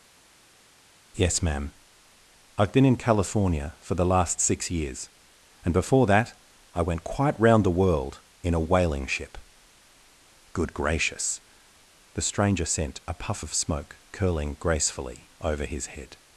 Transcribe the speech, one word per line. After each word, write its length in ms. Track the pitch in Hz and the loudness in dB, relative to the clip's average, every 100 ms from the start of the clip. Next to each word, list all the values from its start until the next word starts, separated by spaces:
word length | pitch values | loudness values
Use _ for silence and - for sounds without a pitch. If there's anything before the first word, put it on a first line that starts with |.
| _ _ _ _ _ _ _ _ _ _ _ - | _ _ _ _ _ _ _ _ _ _ _ 0
"Yes, 260 | 87 - | 0 2
ma'am. 320 | 85 71 73 - _ _ _ _ _ _ _ - | 0 -2 -6 -12 _ _ _ _ _ _ _ -2
I've 160 | 104 | 2
been 100 | 135 | 6
in 140 | 131 117 | 4 4
California 760 | - 107 92 107 95 78 76 - | 2 2 2 2 2 0 -4 -12
for 160 | - 87 | -4 0
the 100 | 90 | 4
last 360 | 92 85 - | 4 2 -2
six 280 | - 95 - | -2 -2 -2
years. 400 | 85 71 62 - _ _ _ _ _ | -4 -4 -8 -16 _ _ _ _ _
And 100 | 92 | 0
before 320 | 87 - 135 113 | 0 4 2 6
that 300 | 101 117 - _ _ _ | 4 2 -10 _ _ _
I 80 | 87 | -4
went 240 | 87 82 - | -2 -2 -6
quite 340 | - 139 - | -2 -2 4
round 240 | 113 113 | 6 6
the 160 | 98 87 | 4 2
world 420 | 95 78 67 - _ _ | 2 2 -2 -12 _ _
in 100 | 90 | -2
a 60 | 82 | 0
whaling 460 | 80 92 87 71 67 | 2 2 2 -2 -6
ship!" 320 | - 76 - - _ _ _ _ _ _ _ _ _ - | -8 -8 -16 -20 _ _ _ _ _ _ _ _ _ -10
"Good 220 | - 76 | -4 -4
gracious!" 680 | - 73 80 - - - - _ - _ _ _ _ _ - | -2 -2 0 -2 -4 -8 -8 _ -20 _ _ _ _ _ -6
The 120 | - | -6
stranger 380 | - 101 90 80 | 0 2 2 -2
sent 340 | - 73 - - | -2 -4 -8 -12
a 60 | |
puff 320 | 82 - 104 | -10 -8 -8
of 100 | 76 | -6
smoke 460 | - - 76 71 - _ | -6 -4 -4 -6 -20 _
curling 440 | - 92 82 73 | -2 -2 0 -4
gracefully 760 | 71 85 78 - - 65 64 - _ | -4 -2 0 -2 -4 -12 -12 -20 _
over 280 | 80 73 71 | -4 -4 -6
his 260 | 71 - | -8 -10
head. 240 | - 65 - _ | -14 -18 -20 _